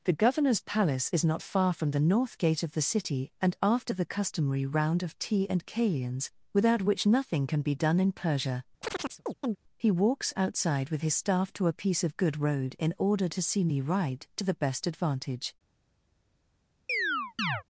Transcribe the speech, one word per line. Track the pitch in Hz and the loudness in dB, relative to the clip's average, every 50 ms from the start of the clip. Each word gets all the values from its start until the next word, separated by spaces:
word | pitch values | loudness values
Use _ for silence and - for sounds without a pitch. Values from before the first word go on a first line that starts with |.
| _ | _
The | - 165 | 0 2
Governor's | - 208 240 262 311 294 277 233 - - | 4 4 2 4 4 2 2 2 0 -2
palace | - - 214 202 160 135 127 - - - | -4 0 2 2 2 2 0 -2 -2 0
is | 156 165 | 2 2
not | 160 156 165 - | 2 0 0 -6
far | - - 190 185 185 175 | -2 0 2 2 2 0
from | - 160 147 | 0 -2 0
the | 135 143 | 2 2
north | 147 160 190 233 254 240 - _ | 2 4 4 2 0 -2 -4 _
gate | - 160 160 - - | 0 0 2 0 -2
of | 151 | -4
the | - 160 | -2 -2
city, | 143 - - 214 - - 143 131 131 - _ _ | -2 0 -2 -2 -2 -2 -4 -4 -4 -6 _ _
and | - 190 - _ | -2 -2 0 _
after | - 202 233 247 - - 185 | 0 0 0 0 -2 -4 -4
the | 180 175 _ | -4 -4 _
customary | - 202 202 - - - 147 139 135 135 135 | -2 -4 -4 -4 -2 0 0 0 0 0 -2
round | 135 143 156 151 156 165 175 185 | 0 0 0 0 2 0 0 -2
of | 160 - _ | -4 -8 _
tea | - - 220 196 190 | -4 -2 0 0 0
and | - 185 175 - | 0 -2 -4 -4
kalians, | - - 226 240 214 165 131 123 123 127 131 - - _ - - _ - | -4 -4 -2 0 0 0 0 -2 -4 -4 -6 -6 -8 _ -20 -20 _ 0
without | 196 202 226 233 220 | 2 4 4 2 2
which | 190 196 196 - - | 2 0 0 2 4
nothing | 208 220 262 269 _ - 143 139 | 4 4 4 2 _ 0 0 0
can | 131 156 147 | 0 0 0
be | 139 147 143 | 0 0 0
done | 135 160 156 165 180 | 2 2 2 4 4
in | 190 196 | 2 2
Persia, | 190 - - 170 147 139 - 131 127 127 - _ - _ - - - - - - - - _ - - _ - 247 202 _ _ _ _ | 0 0 -2 0 0 0 0 -2 -4 -4 -6 _ -18 _ -10 -8 -6 -6 -8 -8 -10 -8 _ -10 -8 _ -4 -4 -4 _ _ _ _
he | _ - 220 | _ 2 2
walks | 185 170 196 226 269 _ - - - | 4 4 4 2 2 _ -4 -6 -2
outside | - 190 - - - - 175 147 135 135 147 | 0 -2 -2 -2 -2 0 0 0 0 0 -2
with | 160 143 | -4 -2
his | 156 156 - | -2 -2 -2
staff | - - - 185 180 190 - _ | -2 0 0 2 2 0 -2 _
to | - 190 | 0 0
a | 170 160 | 0 0
piece | - - 196 180 - - | 0 -2 -2 0 0 -2
of | 156 - | -2 0
good | - - 156 143 | 0 0 0 2
road | 151 147 147 147 139 131 131 - | 0 0 0 0 0 -2 -4 -4
in | - 165 160 175 | -2 -2 -2 0
order | _ 190 202 208 196 196 170 | _ 0 0 2 2 0 -2
to | - 185 | -2 -4
see | 170 - - 208 180 | -4 -2 0 0 0
me | 165 147 139 | 2 0 0
ride | 131 143 175 202 180 135 127 127 - _ _ | 0 0 0 0 0 -2 -4 -8 -12 _ _
to | - | -4
the | 196 185 180 | -4 -4 -2
best | _ 147 135 135 - - | _ -2 -2 -2 -2 -4
advantage. | 175 160 - 180 156 139 131 - 143 127 123 - - - _ _ _ _ _ _ _ _ _ _ _ _ _ _ _ _ _ _ _ _ _ _ _ _ _ _ - 1077 1077 880 807 762 - 1077 1017 906 - - - - - - _ _ | -6 -4 -2 -2 -2 -2 -2 -4 -6 -8 -6 -8 -12 -12 _ _ _ _ _ _ _ _ _ _ _ _ _ _ _ _ _ _ _ _ _ _ _ _ _ _ -4 -2 -2 0 0 -2 -2 -4 -6 -8 -6 -4 -4 -4 -6 -8 _ _